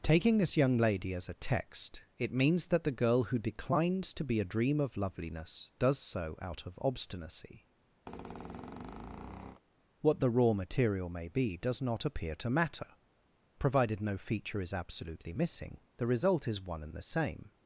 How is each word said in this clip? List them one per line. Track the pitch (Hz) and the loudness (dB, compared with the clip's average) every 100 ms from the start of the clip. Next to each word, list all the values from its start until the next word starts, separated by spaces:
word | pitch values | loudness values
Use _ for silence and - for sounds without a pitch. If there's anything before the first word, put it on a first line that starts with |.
Taking | - 160 233 220 | 6 4 6 4
this | 170 160 | 4 4
young | 131 120 | 4 6
lady | 113 98 95 | 4 2 -2
as | 90 - | -2 -2
a | |
text, | 87 - 120 - - - - - _ | 0 2 0 0 0 0 -2 -20 _
it | 120 | -2
means | 127 135 175 - | 4 4 4 2
that | 170 | 2
the | 156 | 0
girl | 123 117 123 | 0 4 4
who | 117 123 | 2 0
declines | 107 - - 160 175 190 180 | -2 -6 0 2 2 2 0
to | - | -2
be | 139 110 | 0 0
a | |
dream | 92 110 123 147 | 0 0 2 2
of | 143 - | -2 -2
loveliness | 98 - 82 82 82 - - _ | -4 -4 -8 -8 -8 -8 -10 _
does | 123 143 | 2 4
so | - 98 80 - | 2 0 -4 -6
out | 92 80 | -8 -8
of | 98 - | -10 -4
obstinacy. | 135 127 - 90 80 - - - _ _ _ _ - - - - - - - - - - - - - - - - _ _ _ _ | -2 0 -2 -4 -4 -4 -4 -20 _ _ _ _ -16 -14 -12 -12 -12 -12 -14 -14 -14 -14 -14 -14 -14 -14 -16 -20 _ _ _ _
What | 151 147 | 0 2
the | 131 | 2
raw | 117 120 | 4 4
material | 104 92 - 117 98 90 | 4 0 2 2 0 -4
may | 87 85 | -6 -4
be | 131 123 85 | -2 -2 -2
does | 123 123 | -2 0
not | 127 113 | 0 -2
appear | 147 - 82 76 | -2 -2 -4 -4
to | 117 | 0
matter. | 139 165 - - _ _ _ _ _ _ _ | 0 0 -4 -10 _ _ _ _ _ _ _
Provided | 139 131 120 104 | 2 2 2 0
no | 104 98 | -2 -4
feature | - 107 - 107 | -2 -4 -2 -6
is | 90 | -4
absolutely | 92 85 - 82 82 87 | -4 -2 -4 -4 -10 -10
missing, | 92 170 - - - _ - | -2 0 0 -4 -14 _ -4
the | 120 | 0
result | 123 180 170 - | 2 2 2 0
is | 101 | -4
one | 92 80 | -4 -8
and | 78 | -8
the | - | -2
same. | - 165 139 76 - _ | 0 2 0 -6 -16 _